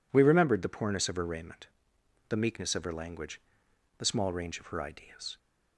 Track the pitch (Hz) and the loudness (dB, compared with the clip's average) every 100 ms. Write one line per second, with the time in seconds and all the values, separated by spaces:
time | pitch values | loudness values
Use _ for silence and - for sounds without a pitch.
0 | _ 135 139 170 160 101 - - 107 98 | _ 6 8 8 6 2 0 -4 -2 -2
1 | - 90 85 80 82 - - _ _ _ | -2 -2 -4 -6 -10 -18 -20 _ _ _
2 | _ _ _ 110 113 - 92 90 87 80 | _ _ _ -2 -2 -2 -6 -4 -4 -8
3 | 82 82 76 - _ _ _ _ _ _ | -10 -10 -12 -12 _ _ _ _ _ _
4 | - 120 95 87 85 - - 85 73 78 | -2 0 0 -2 -6 -10 -8 -8 -8 -12
5 | - - - - _ _ _ | -20 -16 -14 -14 _ _ _